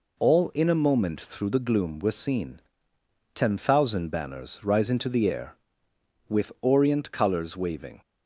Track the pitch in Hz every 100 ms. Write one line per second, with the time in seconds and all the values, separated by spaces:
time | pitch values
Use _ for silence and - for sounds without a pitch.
0 | _ _ 120 165 175 - 165 165 147 131
1 | 92 80 - - 101 127 120 110 87 78
2 | 101 - - 127 71 64 _ _ _ _
3 | _ _ _ - 117 98 - 139 135 101
4 | 82 82 69 67 64 - 101 104 107 123
5 | 127 123 101 65 60 _ _ _ _ _
6 | _ _ _ 107 98 - 127 139 143 147
7 | 139 - 104 90 82 92 87 78 71 55
8 | _ _